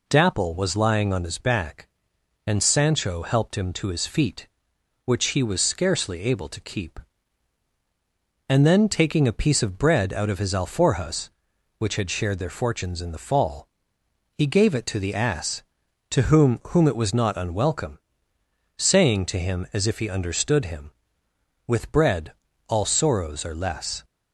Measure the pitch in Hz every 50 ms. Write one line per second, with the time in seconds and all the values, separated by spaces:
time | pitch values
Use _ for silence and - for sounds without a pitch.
0 | _ _ - 143 170 185 - 110 92 85 82 85 98 90 85 104 107 113 110 107
1 | 104 101 95 92 87 82 - - - 123 123 107 82 76 - - - _ _ _
2 | _ _ _ _ _ _ _ _ _ - 107 101 - - - 147 147 156 156 -
3 | - 101 87 85 85 - - 117 107 _ - 107 95 90 85 - - 101 87 85
4 | - - - - 147 98 - - - _ _ _ _ _ _ _ _ _ _ _
5 | _ - 123 - - - - 147 127 110 95 87 - - - - 180 190 175 -
6 | - - 90 82 95 120 131 101 80 - - 104 _ - - 110 87 76 _ -
7 | - _ _ _ _ _ _ _ _ _ _ _ _ _ _ _ _ _ _ _
8 | _ _ _ _ _ _ _ _ _ - 135 139 143 156 180 202 220 202 - -
9 | 165 147 - 165 143 120 104 - - 151 143 - - 104 92 - - 156 170 123
10 | 95 92 - 107 104 104 101 87 101 95 98 95 90 - - - 175 165 107 -
11 | 78 76 - - - - _ _ _ _ _ _ _ _ _ _ 110 101 - -
12 | 101 90 - - 113 104 98 85 92 87 - - 127 120 113 - 95 90 90 82
13 | 87 85 80 80 - - 139 143 120 80 71 71 - _ _ _ _ _ _ _
14 | _ _ _ _ _ _ _ - 151 143 - 196 214 220 156 123 - - - 107
15 | 95 98 101 101 117 120 87 78 - - - - _ _ _ _ _ _ _ _
16 | _ _ - 139 117 - 151 156 151 131 117 - _ - - 175 165 147 113 113
17 | 113 101 - 120 117 107 98 - 90 87 85 98 127 160 151 - - 78 76 _
18 | _ _ _ _ _ _ _ _ _ _ _ _ _ _ _ - - - - 196
19 | 185 131 107 98 92 - - 92 85 92 92 90 90 - - 104 98 113 104 -
20 | 113 104 92 95 87 87 82 - - - 147 147 - 85 85 73 71 69 _ _
21 | _ _ _ _ _ _ _ _ _ _ _ _ _ - 117 107 - - - 151
22 | 160 135 98 82 80 - - _ _ _ _ _ _ - 117 110 98 - - -
23 | 156 156 127 98 85 76 76 73 - 85 80 80 92 92 80 - - - - -
24 | - _ _ _ _ _